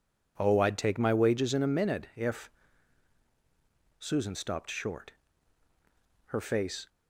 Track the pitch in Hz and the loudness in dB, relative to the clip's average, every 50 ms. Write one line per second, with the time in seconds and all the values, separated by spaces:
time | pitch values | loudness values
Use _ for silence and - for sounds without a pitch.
0 | _ _ _ _ _ _ _ - 101 101 104 101 101 101 101 - - 110 98 117 | _ _ _ _ _ _ _ 0 4 4 6 6 4 2 2 0 -2 -2 0 2
1 | 117 113 113 110 113 113 120 120 135 120 135 139 139 139 139 160 208 202 123 90 | 2 2 4 6 6 4 4 2 0 0 0 0 0 0 0 0 0 -2 -2 -6
2 | 90 - _ 113 113 117 113 - - - _ _ _ _ _ _ _ _ _ _ | -8 -12 _ -6 -6 -6 -6 -6 -14 -20 _ _ _ _ _ _ _ _ _ _
3 | _ _ _ _ _ _ _ _ _ _ _ _ _ _ _ _ _ _ _ _ | _ _ _ _ _ _ _ _ _ _ _ _ _ _ _ _ _ _ _ _
4 | - - 156 147 113 104 90 - - - 92 82 - - - - - 110 87 - | -6 -2 -2 -2 -2 -2 -6 -8 -6 -6 -6 -6 -6 -8 -10 -6 -6 -6 -8 -8
5 | - - _ _ _ _ _ _ _ _ _ _ _ _ _ _ _ _ _ _ | -14 -20 _ _ _ _ _ _ _ _ _ _ _ _ _ _ _ _ _ _
6 | _ _ _ _ _ _ - 110 - - 117 107 98 92 - - - _ _ _ | _ _ _ _ _ _ -6 -6 -2 0 -2 -2 0 -2 -6 -10 -12 _ _ _
7 | _ | _